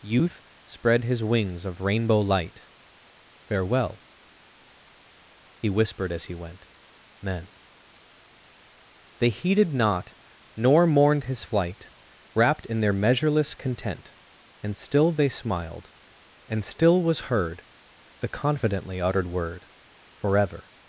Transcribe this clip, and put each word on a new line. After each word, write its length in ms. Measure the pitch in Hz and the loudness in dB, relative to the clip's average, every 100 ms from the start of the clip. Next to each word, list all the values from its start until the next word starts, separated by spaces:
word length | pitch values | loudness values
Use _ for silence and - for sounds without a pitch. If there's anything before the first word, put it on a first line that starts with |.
Youth 380 | 104 117 170 - - - | 0 0 0 -4 -20 -20
spread 380 | - - 117 120 | -20 -2 2 2
his 200 | 117 123 | 2 -2
wings 400 | 110 117 98 87 | 0 0 0 -4
of 160 | 92 90 | -8 -4
rainbow 400 | 95 110 113 107 | 0 0 2 2
light," 500 | 98 95 85 - - - - - - - - - | 4 0 0 -12 -20 -20 -20 -20 -20 -20 -20 -20
Farewell!" 560 | - 101 92 127 107 - - - - - - - - - - - - - - - - - | -4 -4 0 -2 -2 -6 -20 -20 -20 -20 -20 -20 -20 -20 -20 -20 -20 -20 -20 -20 -20 -6
he 100 | 107 | -2
whispered 440 | 98 110 - 92 | 0 -2 -2 -6
as 120 | 85 - | -6 -8
he 80 | |
went; 340 | 87 85 87 - - - - - - | -10 -12 -14 -20 -20 -20 -20 -20 -10
men 300 | 98 90 90 - - - - - - - - - - - - - - - - - | -6 -6 -8 -20 -20 -20 -20 -20 -20 -20 -20 -20 -20 -20 -20 -20 -20 -20 -20 0
They 120 | 120 | 0
heeded 440 | - 180 196 185 | 0 0 2 2
not 400 | 135 110 92 - - - - - - | 2 2 0 -6 -20 -20 -20 -16 0
nor 300 | 120 151 170 | 4 6 6
mourned 380 | 143 147 147 | 4 4 2
his 200 | 117 131 | -2 -8
flight, 480 | - 107 87 - - - - - - | -2 -2 -2 -6 -20 -20 -20 -20 -6
Wrapped 320 | 110 120 156 - | 2 2 0 -4
in 140 | 113 | 0
their 120 | 107 | 0
measureless 600 | 98 104 123 156 151 147 | 2 2 2 2 0 -2
content; 600 | - 131 123 113 82 - - - - - - | -6 -6 -4 -6 -8 -12 -20 -20 -20 -20 -10
And 140 | 107 104 | -8 -8
still 340 | - 143 165 | 0 2 2
they 180 | 151 143 | 2 -2
smiled, 640 | - 117 90 82 82 - - - - - - - | -2 -4 -4 -4 -12 -16 -20 -20 -20 -20 -20 -6
and 180 | 110 | -6
still 380 | - - 165 180 | -6 2 4 4
was 200 | 165 160 | 2 -2
heard 420 | - 117 85 85 - - - - - - | 0 0 0 -6 -18 -20 -20 -20 -20 -10
The 80 | - | -8
confidently 720 | - 143 147 110 95 95 92 | -4 -2 0 -2 -2 -4 -2
uttered 260 | 90 95 90 | 0 0 -2
word," 400 | 90 85 87 - - - - - | -4 -4 -8 -16 -20 -20 -20 -20
Forever 600 | - 101 101 98 82 - - | -6 0 2 0 -4 -18 -20